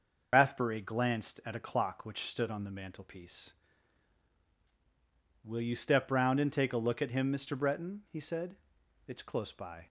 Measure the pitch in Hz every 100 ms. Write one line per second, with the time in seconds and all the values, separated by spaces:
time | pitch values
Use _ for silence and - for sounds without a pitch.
0 | _ _ _ 127 139 - 120 110 95 113
1 | 123 113 - - 113 113 - 127 98 -
2 | 110 - - - 113 107 101 98 95 -
3 | - 95 87 - - _ _ _ _ _
4 | _ _ _ _ _ _ _ _ _ _
5 | _ _ _ _ 107 117 120 120 - 139
6 | - 131 127 131 147 143 131 120 117 120
7 | 135 127 135 139 - 135 139 156 170 208
8 | - 156 - 165 180 196 _ _ _ _
9 | - 127 - 123 101 - 92 82 -